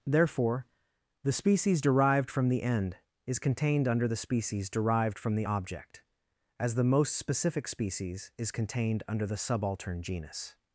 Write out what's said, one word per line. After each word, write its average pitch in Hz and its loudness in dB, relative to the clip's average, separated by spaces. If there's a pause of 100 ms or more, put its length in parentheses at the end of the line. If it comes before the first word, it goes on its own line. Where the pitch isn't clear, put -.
Therefore 131 2 (580)
the 139 2
species 190 2
derived 139 4
from 127 2
the 123 2
end 104 0 (300)
is 127 -4
contained 143 2
under 120 2
the 113 0
species 107 -2
derived 113 0
from 110 -2
the 107 0
object, 98 -6 (560)
as 120 0
the 123 2
most 139 2
specific 151 -2
species 95 -6
is 113 -6
contained 110 -2
under 107 -2
the 101 -4
subaltern 98 -4
genus. 85 -8 (180)